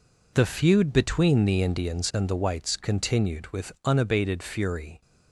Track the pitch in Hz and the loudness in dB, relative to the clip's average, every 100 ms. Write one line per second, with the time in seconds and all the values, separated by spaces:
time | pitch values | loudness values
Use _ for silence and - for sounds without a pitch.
0 | _ _ _ - 117 - 156 196 170 131 | _ _ _ 0 0 2 4 4 4 0
1 | - - 170 131 101 92 92 87 87 85 | 0 0 4 4 4 2 0 -2 -4 -4
2 | - 107 95 92 98 82 - - - 101 | -4 -2 -2 -2 -2 -4 -6 -6 -2 -2
3 | - 120 101 80 - 95 - - - 139 | 0 0 0 -4 -8 -10 -10 -6 0 0
4 | 110 110 98 92 - - 95 85 76 85 | 2 0 0 -4 -6 -4 -4 -4 -10 -18
5 | _ _ _ | _ _ _